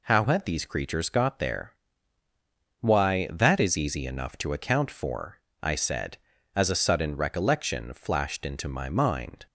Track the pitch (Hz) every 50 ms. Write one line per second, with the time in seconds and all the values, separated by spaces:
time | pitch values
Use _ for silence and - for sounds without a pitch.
0 | _ - 117 107 107 113 160 202 - 104 82 80 - _ - 73 69 - - 82
1 | 82 - - 123 123 135 - _ 76 64 55 50 - - _ _ _ _ _ _
2 | _ _ _ _ _ _ _ _ _ _ _ _ _ _ _ _ - 113 107 104
3 | 98 95 95 92 90 - - 82 113 139 190 - 120 90 - - 76 71 - 73
4 | 65 65 65 65 64 - - _ - 73 73 71 - - 123 143 147 139 - -
5 | - 69 60 50 50 - - _ _ _ _ _ - 78 78 69 - - 69 58
6 | 50 50 - _ _ _ _ _ _ _ _ 98 98 87 92 - - - 90 78
7 | 80 76 73 69 73 71 - 87 90 117 151 143 - - - 62 57 62 65 -
8 | - - 90 71 71 69 - - - 71 69 67 - 73 67 65 65 67 78 113
9 | 147 127 80 65 60 - 50 _ - _